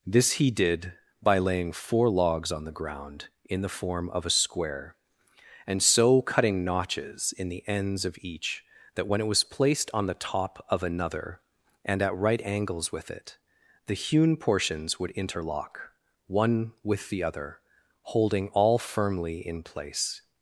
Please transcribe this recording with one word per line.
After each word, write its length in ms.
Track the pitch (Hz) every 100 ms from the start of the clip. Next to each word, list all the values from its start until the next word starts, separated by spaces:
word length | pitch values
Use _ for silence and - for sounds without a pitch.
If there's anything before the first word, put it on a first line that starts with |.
This 280 | - 113 -
he 160 | - 139
did 440 | 104 90 85 90 - _ _
by 160 | 104 98
laying 360 | 92 90 87
four 360 | 80 - 117 120
logs 420 | 92 85 80 82
on 120 | 80
the 80 | 78
ground 560 | 78 80 71 71 73 - _
in 160 | - 92
the 80 | 95
form 400 | - 92 87 87
of 140 | 90
a 60 | 85
square, 680 | - - 92 80 69 71 _ _ _ _ _ - - -
and 160 | 95
so 400 | - - 117 131
cutting 420 | 127 - 117 95
notches 720 | 90 90 90 - 73 - - -
in 140 | 92
the 140 | 87 -
ends 400 | 101 98 98 92
of 120 | -
each 420 | 90 82 - - _ - -
that 140 | - 101
when 140 | 101
it 60 | 110
was 160 | 101
placed 480 | - - 139 151 -
on 140 | 110 98
the 80 |
top 500 | 87 - 95 95 - -
of 160 | 92
another, 560 | 90 87 82 78 - 90 _ _ _ _
and 160 | - 98
at 140 | 98
right 260 | 92 107 113
angles 500 | 101 101 101 85 80
with 180 | - -
it, 280 | - - - _ _ _ _ -
the 60 |
hewn 420 | 101 - 156 160 156
portions 640 | - 98 - 78 80 -
would 100 | 90
interlock, 760 | - 95 87 80 76 - - - _ _ _ -
one 460 | 95 113 117 113 _
with 260 | 104 101 -
the 140 | 98
other, 340 | 82 78 73 - _ _ _ _
holding 480 | - 117 110 101 98
all 280 | 101 107 117
firmly 680 | - - 101 92 85 82 87
in 180 | 82
place. 580 | 82 - 73 - - - _ _